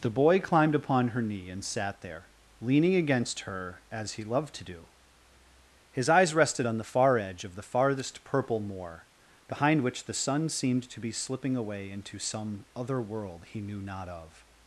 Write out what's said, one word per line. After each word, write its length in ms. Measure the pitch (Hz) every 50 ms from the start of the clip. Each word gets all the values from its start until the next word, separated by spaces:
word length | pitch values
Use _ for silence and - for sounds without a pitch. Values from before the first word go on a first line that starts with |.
The 80 | - 120
boy 300 | 104 127 139 156 180 196
climbed 340 | 190 - 180 160 156 156 147
upon 360 | 143 147 - 135 127 123 120
her 120 | 104 127
knee 280 | 117 107 104 95 90 92
and 140 | 90 98 92
sat 380 | - - 117 101 101 98 -
there, 280 | - 92 78 82 - - - _ _ _ - -
leaning 360 | 113 120 135 147 165 180 190
against 460 | 180 165 143 135 123 117 - - -
her 420 | - - 98 95 92 90 90 - _ _
as 220 | 113 110 110 101 -
he 100 | - 107
loved 320 | 104 117 139 156 143 -
to 80 | - -
do. 240 | - 90 82 82 - _ _ _ _ _ _ _ _ _ - _ _ _ - _ _ _ _ _ _
His 180 | - 131 127 143
eyes 240 | 160 185 190 160 151
rested 340 | 160 151 - - - 127
on 120 | 117 113
the 60 | 113 110
far 320 | - - 127 127 135 127
edge 260 | 113 101 95 95 90 -
of 120 | 98 87
the 60 | 101
farthest 640 | - - - 123 131 139 139 135 123 - - - _
purple 360 | - - 135 117 - 117 110
moor, 480 | 104 101 98 92 90 85 82 85 - _ _ _ _ _ - _ _
behind 340 | - 131 - 143 147 156 151
which 220 | 123 127 - - -
the 100 | - 107
sun 360 | - - 139 135 147 160 156
seemed 380 | - - - 131 123 127 120 -
to 100 | - 117
be 120 | 107 117
slipping 440 | 107 - - - 131 127 - 135 131
away 340 | 123 110 104 104 101 98 98
into 300 | 98 101 95 - - 98
some 460 | - - - 110 107 107 104 101 107 _ _
other 260 | 127 127 117 135 127
world 440 | 117 101 110 110 104 95 85 85 85
he 140 | - - 113
knew 220 | 101 101 104 101
not 260 | 98 98 95 95 92
of. 380 | 90 87 82 82 82 - - - _ - _ _